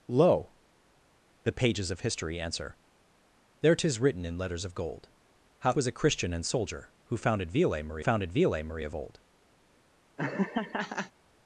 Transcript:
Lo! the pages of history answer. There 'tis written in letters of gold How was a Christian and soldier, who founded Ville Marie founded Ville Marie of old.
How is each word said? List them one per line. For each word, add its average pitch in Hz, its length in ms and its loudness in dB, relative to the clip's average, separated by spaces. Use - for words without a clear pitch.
Lo! 123 460 4
the 113 80 2
pages 104 400 0
of 92 80 -4
history 85 400 -4
answer. 82 360 -6
There 165 140 6
'tis 143 240 -2
written 110 260 2
in 85 120 -4
letters 90 280 -4
of 90 80 -8
gold 80 360 -6
How 127 160 2
was 139 100 2
a 127 60 2
Christian 110 420 2
and 85 120 -4
soldier, 92 480 -4
who 120 100 -2
founded 98 340 0
Ville 101 320 2
Marie 78 220 -8
founded 98 340 0
Ville 104 320 2
Marie 78 220 -6
of 73 100 -6
old. 73 260 -10